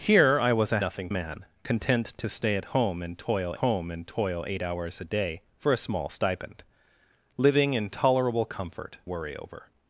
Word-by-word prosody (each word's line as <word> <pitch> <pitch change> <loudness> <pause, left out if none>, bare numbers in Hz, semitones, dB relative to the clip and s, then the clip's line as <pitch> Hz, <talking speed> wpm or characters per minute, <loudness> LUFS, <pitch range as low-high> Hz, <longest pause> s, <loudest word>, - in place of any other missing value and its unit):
Here 160 -10 +8
I 125 -1 +4
was 110 -3 +2
a 110 - +4
nothing 95 -1 -3
man; 90 -5 -5 0.2
content 115 0 +1
to 110 - -4
stay 105 -1 0
at 95 -2 -3
home 105 -10 0
and 85 0 -8
toil 90 -1 -2
home 95 -10 0
and 85 0 -9
toil 90 -4 -2
eight 95 -2 -3
hours 85 0 -4
a - - -7
day 90 -2 -2 0.2
for - - +3
a - - +3
small - - -2
stipend; - - -3 0.7
living 140 +1 +5
in 105 -5 -1
tolerable 125 +1 +3
comfort, 95 -6 -9
worry - - -6
over. - - -14
100 Hz, 180 wpm, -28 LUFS, 90-120 Hz, 0.7 s, Here